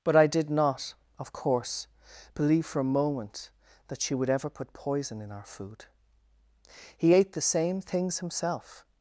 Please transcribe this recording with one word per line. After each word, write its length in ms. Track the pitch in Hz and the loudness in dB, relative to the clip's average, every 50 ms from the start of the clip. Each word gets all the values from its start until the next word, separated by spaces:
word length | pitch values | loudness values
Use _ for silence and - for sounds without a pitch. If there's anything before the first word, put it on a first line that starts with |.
| _ | _
But 120 | 170 151 | 6 8
I 120 | 156 156 | 8 8
did 220 | 151 151 165 156 151 | 8 4 0 0 2
not, 440 | 147 151 151 143 131 - - - - _ _ _ _ - | 2 2 4 2 2 -2 -10 -14 -16 _ _ _ _ -14
of 120 | 147 - | -12 -12
course, 560 | - - - 147 131 123 117 - - - - _ _ _ _ - - - - - _ | -12 -4 0 0 0 0 0 -4 -8 -10 -10 _ _ _ _ -20 -20 -20 -20 -14 _
believe 320 | - 151 147 156 165 160 | -2 2 2 2 2 0
for 140 | - - 151 | -2 -4 -2
a 40 | 135 | -2
moment 680 | 131 135 139 147 147 143 127 107 104 - - - - _ _ _ _ _ _ _ - | 0 0 0 0 0 -2 -4 -6 -10 -14 -16 -18 -18 _ _ _ _ _ _ _ -14
that 120 | 139 - | -8 -8
she 140 | - - 139 | -4 -4 -2
would 140 | 127 131 127 | -2 0 0
ever 200 | 131 135 - 147 | 0 0 0 -6
put 240 | _ - 131 - | _ -10 -14 -12
poison 480 | _ - - 143 139 143 139 - 113 107 | _ -10 -6 -4 -4 -2 -4 -6 -10 -12
in 100 | 107 104 | -12 -12
our 140 | 104 101 101 | -14 -14 -16
food. 400 | - - - 98 98 110 - - _ _ _ _ _ _ _ _ _ _ _ _ _ _ _ _ - - - - - - | -16 -14 -12 -12 -12 -12 -18 -20 _ _ _ _ _ _ _ _ _ _ _ _ _ _ _ _ -20 -20 -20 -20 -20 -8
He 160 | _ - 165 | _ 4 6
ate 220 | 175 190 196 190 - | 6 6 4 2 -2
the 80 | 165 | -4
same 400 | - - - 165 160 175 185 190 | -4 -2 0 0 0 0 -2 -6
things 380 | 185 - - 180 185 185 170 - | -6 -4 -4 -2 -2 -2 -4 -6
himself. 680 | 180 170 - - - 170 170 131 - - - - _ _ _ _ | -8 -8 -6 -4 -4 -4 -4 -6 -8 -16 -20 -20 _ _ _ _